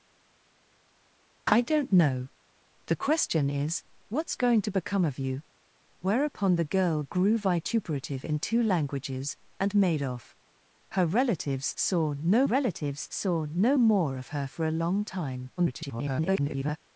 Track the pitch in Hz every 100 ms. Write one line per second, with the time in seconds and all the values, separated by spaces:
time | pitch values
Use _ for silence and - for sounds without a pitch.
0 | _ _ _ _ _ _ _ _ _ _
1 | _ _ _ _ - 220 240 302 277 185
2 | 151 127 127 _ _ _ _ _ - 165
3 | - 311 - 156 139 143 147 - _ -
4 | _ 247 330 - 247 233 196 185 - 196
5 | 165 135 131 131 - _ _ _ _ _
6 | 185 226 294 - 196 170 156 190 180 156
7 | 147 180 190 220 196 175 - 233 - 143
8 | - 135 156 151 - 233 220 180 143 139
9 | - 131 139 - - _ 196 202 185 156
10 | 135 123 - _ _ _ _ _ _ -
11 | 170 202 269 180 147 135 - - - 175
12 | 156 143 160 220 269 254 262 - 143 143
13 | - - 190 170 151 165 226 285 226 202
14 | 151 131 131 147 139 - 160 160 170 196
15 | 208 185 143 127 127 - 170 - - 113
16 | 143 135 165 190 143 139 135 151 _